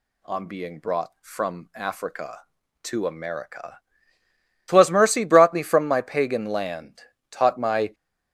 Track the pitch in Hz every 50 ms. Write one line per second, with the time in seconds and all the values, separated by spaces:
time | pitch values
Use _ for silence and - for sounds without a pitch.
0 | _ _ _ _ _ - 95 95 98 87 98 92 90 85 85 80 _ 101 90 85
1 | 80 - _ _ _ - - - 110 95 90 87 82 _ _ - 101 98 - -
2 | 101 92 - - 82 - - - _ _ _ _ _ _ _ _ - - - 113
3 | 95 87 80 80 82 85 85 73 65 _ - - - - - - _ _ _ _
4 | _ _ _ _ _ _ _ _ _ _ _ _ _ - 175 190 180 160 170 202
5 | 214 214 - 254 214 151 160 165 170 170 175 165 147 - - 156 151 147 139 127
6 | 123 - - 147 143 123 127 113 107 107 104 101 98 90 85 80 78 - _ -
7 | - _ _ _ _ _ - - 127 123 - 127 117 113 110 110 110 104 - _
8 | _ _ _ _ _ _